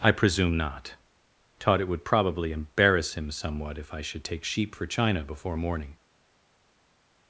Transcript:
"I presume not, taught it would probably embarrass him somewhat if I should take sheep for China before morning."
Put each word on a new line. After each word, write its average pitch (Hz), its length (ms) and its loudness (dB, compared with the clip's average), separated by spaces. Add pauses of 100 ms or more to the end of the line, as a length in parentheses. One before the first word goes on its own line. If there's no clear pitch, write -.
"I 110 80 8
presume 90 460 2
not, 71 380 -6 (640)
taught 98 200 4
it 95 80 -2
would 87 160 -4
probably 87 480 0
embarrass 82 640 2
him 76 180 -6
somewhat 76 460 -6
if 76 160 -12
I 78 80 -8
should - 260 -10
take 82 180 -6
sheep - 320 -4
for - 120 -6
China 104 360 0
before 76 340 -6
morning." 80 420 -4 (1300)